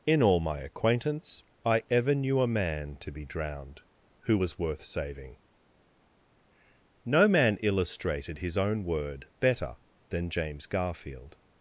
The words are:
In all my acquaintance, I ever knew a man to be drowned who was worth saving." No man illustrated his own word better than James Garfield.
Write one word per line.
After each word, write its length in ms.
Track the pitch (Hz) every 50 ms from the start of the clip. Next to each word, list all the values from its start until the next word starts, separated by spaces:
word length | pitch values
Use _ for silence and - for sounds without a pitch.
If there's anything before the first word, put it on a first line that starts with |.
| _
In 180 | 151 160 151 127
all 160 | 101 92 85
my 200 | 82 80 76 71
acquaintance, 840 | 67 71 _ - - 113 120 120 - 151 151 151 - - - - _ _ _ _ _
I 200 | 117 113 113 - _
ever 260 | 120 120 120 135 143
knew 260 | 139 135 131 135 131
a 60 | 127
man 500 | 120 117 107 95 85 78 76 73 73 71
to 140 | - - -
be 140 | 71 76 76
drowned 560 | 69 - 80 78 76 73 69 69 69 71 - _ _ _ _ _ _ _ _
who 160 | _ - 110
was 220 | 98 92 87 -
worth 260 | - 85 80 76 - -
saving." 540 | - - 85 73 71 69 69 65 65 57 _ _ _ _ _ _ _ _ _ _ _ _ _ _ _ _ _ _ _ _ _ _ _ _ _ _ _ _ _ _ _ _ _ _
No 240 | 120 127 160 196
man 300 | 214 196 165 131 110 104 - -
illustrated 760 | 104 98 98 90 - - - - 90 76 71 - - 78 -
his 180 | 95 87 80
own 260 | 98 95 104 110 110 95
word 440 | 85 82 76 73 71 69 69 - _ _ _
better 380 | - 127 123 - - 62 60 _ _ _ _ _ _ _
than 200 | - 87 87 87
James 360 | - 87 80 78 73 73 -
Garfield. 680 | - - 95 90 90 82 - - 71 65 64 64 73 - _ _ _ _ _